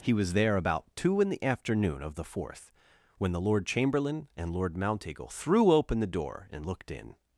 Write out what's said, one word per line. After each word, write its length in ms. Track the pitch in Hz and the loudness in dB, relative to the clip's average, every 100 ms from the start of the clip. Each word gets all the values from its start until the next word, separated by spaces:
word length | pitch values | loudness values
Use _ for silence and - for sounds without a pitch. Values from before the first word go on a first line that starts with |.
He 100 | - | 2
was 200 | 107 92 | 0 2
there 240 | 95 110 98 | 2 2 2
about 280 | 85 80 - | 0 -2 -4
two 260 | - 175 196 | -2 0 2
in 80 | 196 | 2
the 140 | 175 | 0
afternoon 580 | 135 123 - 107 101 69 | -2 -2 0 2 2 -2
of 140 | 76 | -8
the 80 | 76 | -8
fourth, 480 | 80 101 71 - - _ _ _ _ _ | -8 -6 -8 -12 -20 _ _ _ _ _
when 140 | 95 | -2
the 80 | 87 | 0
Lord 260 | 98 107 85 | 2 2 0
Chamberlain 600 | 120 135 143 143 156 147 | 0 2 2 -2 -4 -8
and 160 | - 85 | -8 -4
Lord 240 | 87 92 | -2 -2
Mounteagle 560 | 82 101 107 85 71 60 | -2 -2 -2 -6 -12 -12
threw 400 | - 147 214 208 | -8 2 6 8
open 280 | 156 - 113 | 6 4 0
the 80 | 104 | 0
door 400 | 87 71 - - | -2 -4 -8 -12
and 140 | - | -10
looked 280 | 76 92 - | -8 -8 -8
in. 240 | 65 55 - _ | -12 -12 -20 _